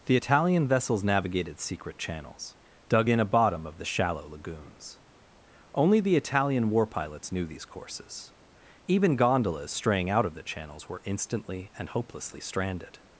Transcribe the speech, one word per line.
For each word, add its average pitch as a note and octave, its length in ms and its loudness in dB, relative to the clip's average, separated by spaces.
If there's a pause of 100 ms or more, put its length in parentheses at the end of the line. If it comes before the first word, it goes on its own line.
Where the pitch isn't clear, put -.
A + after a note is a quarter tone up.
The B2+ 120 4
Italian D#3 500 4
vessels A#2+ 380 2
navigated F#2 560 0
secret - 380 -8
channels - 580 -10 (320)
dug A2+ 220 4
in A#2 100 4
a A2 80 4
bottom G2 400 4
of D#2 120 -12
the F2+ 60 -10
shallow E2 440 -2
lagoons. D2+ 720 -14 (720)
Only F#3+ 260 4
the F#3 160 2
Italian C3+ 540 0
war A2 160 4
pilots D#2 460 -8
knew F2+ 140 -2
these D2+ 200 -12
courses. - 680 -16 (540)
Even F3+ 300 4
gondolas A#2 560 2
straying F#2+ 360 2
out G#2+ 160 2
of E2 100 -2
the D2+ 100 -12
channels D#2 440 -12
were F2+ 160 -8
instantly F#2+ 760 -6
and F2+ 120 -8
hopelessly - 520 -8
stranded. F#2 600 -4 (200)